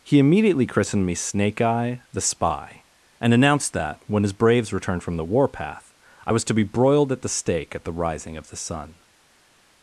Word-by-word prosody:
He 145 - +5
immediately 170 - +5
christened 105 -3 -1
me 90 -1 -3
Snake 100 +6 -2
eye, 120 +2 -1
the - - -6
Spy, - - -2 0.3
and 120 0 +3
announced 140 +3 +4
that, - - -5
when 105 -1 0
his 100 -1 -1
braves 115 +1 +2
returned 95 -2 -4
from 85 -1 -6
the 80 - -5
warpath, 130 +10 -2 0.3
I - - 0
was 115 0 +1
to 120 - -1
be 110 -1 +3
broiled 130 +7 +3
at 125 - -4
the - - -6
stake - - -3
at - - -11
the 85 - -8
rising 80 -1 -6
of 75 - -16
the - - -18
sun. 80 +1 -10
110 Hz, 195 wpm, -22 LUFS, 90-125 Hz, 0.3 s, He